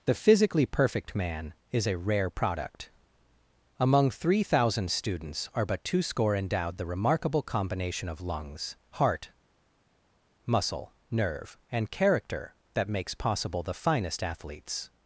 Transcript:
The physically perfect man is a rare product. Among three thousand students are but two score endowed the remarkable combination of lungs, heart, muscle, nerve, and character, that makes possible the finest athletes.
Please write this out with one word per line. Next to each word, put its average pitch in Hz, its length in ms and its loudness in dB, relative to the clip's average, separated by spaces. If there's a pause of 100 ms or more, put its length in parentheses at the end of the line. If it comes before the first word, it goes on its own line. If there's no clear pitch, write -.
The 127 100 4
physically 165 500 6
perfect - 480 0
man 80 400 -2 (180)
is 113 140 0
a 101 100 2
rare 95 360 0
product. - 580 -4 (880)
Among 139 300 6
three 185 320 2
thousand 117 480 2
students 80 640 -4
are 113 120 0
but 98 200 -2
two 180 180 0
score 107 360 0
endowed 90 400 -2
the 87 80 -4
remarkable 131 560 0
combination 92 680 -4
of 80 140 -8
lungs, 76 560 -8 (140)
heart, - 400 0 (1160)
muscle, - 460 -2 (180)
nerve, 98 480 -4 (120)
and 113 200 -2
character, - 640 0 (180)
that 101 160 -2
makes 98 240 -4
possible 92 480 -2
the 87 140 -6
finest 113 480 -2
athletes. 78 680 -8 (160)